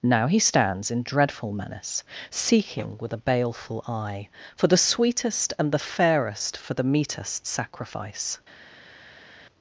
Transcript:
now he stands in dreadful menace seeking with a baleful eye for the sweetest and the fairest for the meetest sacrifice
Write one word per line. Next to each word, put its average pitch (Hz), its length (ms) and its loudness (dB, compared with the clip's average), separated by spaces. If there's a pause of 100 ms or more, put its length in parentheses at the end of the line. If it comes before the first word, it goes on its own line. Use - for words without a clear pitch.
now 123 220 4
he 180 140 4
stands 101 500 2
in 120 140 -2
dreadful 135 480 0
menace 101 520 -6 (280)
seeking 107 680 0
with 113 140 -4
a 113 40 -4
baleful 120 720 0
eye 104 420 -6 (260)
for - 100 4
the 175 120 6
sweetest - 840 0
and 151 120 2
the 147 80 0
fairest 147 800 0
for - 160 -8
the 131 100 -2
meetest 139 640 0
sacrifice - 960 -8 (1200)